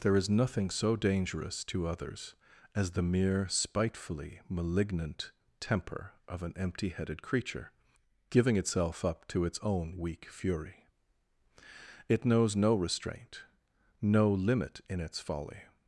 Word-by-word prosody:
There 100 -3 +5
is 100 +1 +3
nothing 110 -4 +3
so 105 +5 +2
dangerous 95 -4 0
to 90 -3 -2
others 85 +1 -7 0.4
as 100 -3 0
the 90 - 0
mere 95 +2 +2
spitefully 110 +4 -1
malignant 85 -2 -2 0.3
temper - - -3
of 90 0 -8
an 85 -2 -7
empty 95 +2 -3
headed 85 - -7
creature - - -3 0.6
giving 125 -1 +6
itself 85 -3 0
up - - -3
to 90 - 0
its 85 0 -3
own 90 -4 -2
weak 85 -1 -7
fury. 85 -5 -5 1.2
It 115 +1 +3
knows 115 -3 +5
no 105 +3 +5
restraint, 85 -3 -4 0.6
no 105 0 +6
limit 100 +4 +1
in 95 -2 -4
its 80 - -5
folly. 75 -1 -7
95 Hz, 130 wpm, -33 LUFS, 85-105 Hz, 1.2 s, giving